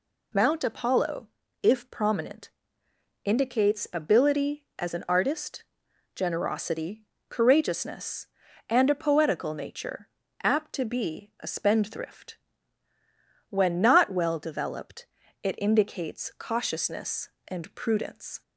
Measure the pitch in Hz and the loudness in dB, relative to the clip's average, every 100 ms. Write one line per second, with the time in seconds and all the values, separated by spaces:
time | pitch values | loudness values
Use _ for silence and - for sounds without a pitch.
0 | _ _ _ 196 240 320 233 - 240 254 | _ _ _ 2 2 2 -4 -2 2 2
1 | - - - _ _ _ 202 254 - - | 2 -6 -12 _ _ _ 2 2 -2 -2
2 | 208 196 - - - _ _ _ _ _ | 0 0 -6 -12 -18 _ _ _ _ _
3 | _ _ - 240 269 233 208 208 - 170 | _ _ -2 0 0 2 2 2 -4 -8
4 | 156 214 285 285 285 294 _ - 175 196 | 4 4 6 2 -2 -4 _ -8 -6 -4
5 | - 180 208 311 - - _ _ _ _ | 0 0 2 -4 -8 -14 _ _ _ _
6 | _ - 180 170 - 156 - - 160 220 | _ -4 -2 0 -2 -4 -4 -4 -4 -8
7 | _ _ _ - 233 302 285 165 - - | _ _ _ 2 6 6 4 -4 -6 -8
8 | - - - _ _ - - 240 269 285 | -10 -12 -16 _ _ -20 0 2 4 2
9 | 302 285 302 170 156 156 - - - - | 2 2 2 0 -4 -6 -8 -8 -8 -8
10 | 208 _ _ _ 196 285 302 - 226 247 | -14 _ _ _ 0 0 -4 -6 -4 -2
11 | 190 156 202 _ 185 - 202 220 208 - | -4 -6 -14 _ -10 0 2 2 0 -4
12 | - - - - _ _ _ _ _ _ | -10 -12 -20 -20 _ _ _ _ _ _
13 | _ _ _ _ _ 196 185 175 220 311 | _ _ _ _ _ 0 2 4 6 6
14 | - 185 165 165 160 151 143 127 - - | 4 0 0 -2 -4 -4 -4 -6 -10 -18
15 | - _ _ _ 196 - 208 220 208 - | -20 _ _ _ -6 -2 2 4 2 -2
16 | 160 - - _ - 233 - 165 - 165 | -8 -8 -14 _ -4 -4 -2 -6 -6 -8
17 | - - - _ - 180 160 - - 214 | -8 -10 -12 _ -10 -8 -8 -6 -2 -2
18 | - - - - _ | -2 -10 -16 -16 _